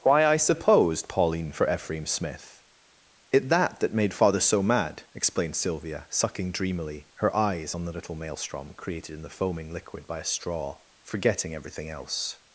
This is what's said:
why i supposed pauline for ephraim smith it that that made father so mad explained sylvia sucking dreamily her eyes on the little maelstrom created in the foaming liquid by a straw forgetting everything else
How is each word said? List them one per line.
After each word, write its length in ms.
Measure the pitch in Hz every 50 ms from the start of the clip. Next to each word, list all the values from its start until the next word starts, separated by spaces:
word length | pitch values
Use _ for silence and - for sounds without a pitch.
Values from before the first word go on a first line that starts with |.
| -
why 220 | 135 139 151 156
i 120 | 151 151
supposed 680 | 156 - - 160 - - - 220 165 98 85 80 - -
pauline 440 | - - 98 90 82 82 82 82 76
for 200 | 73 - - -
ephraim 360 | 87 87 - - 87 78 78
smith 560 | - - - 87 76 69 - - - - - _ _ _ _ _ _ _ _ _ _ _ _ _ _
it 180 | - 139 135 131
that 300 | 160 175 175 - - -
that 120 | 107 - 92
made 200 | 110 104 101 -
father 260 | - 113 101 95 95
so 240 | - - - 101 95
mad 400 | 104 120 117 87 76 69 - - _ _
explained 420 | - - - - - 87 80 73
sylvia 520 | - - 92 82 76 76 80 76 73 80 -
sucking 420 | - - - 107 - - 92 92
dreamily 580 | 90 - 95 92 90 85 80 76 76 76 76 _ _
her 200 | - 107 101 -
eyes 400 | 107 107 101 92 82 78 78 -
on 120 | 85 85
the 60 | 87
little 220 | 82 82 - - 82
maelstrom 600 | 78 80 80 73 - - - - 71 71 73 76
created 420 | - - - 85 80 - - 80
in 80 | 78 80
the 60 | 73
foaming 440 | - - 98 95 87 82 80 80 82
liquid 340 | 85 - - - - 73
by 140 | - 82 80
a 40 | -
straw 560 | - - - - 90 85 80 73 69 69 - _ _ _ _
forgetting 520 | _ - - 104 - 120 101 - - 82 80
everything 340 | 76 69 76 - - 78 78
else 520 | 80 73 65 - - - - - - - _ _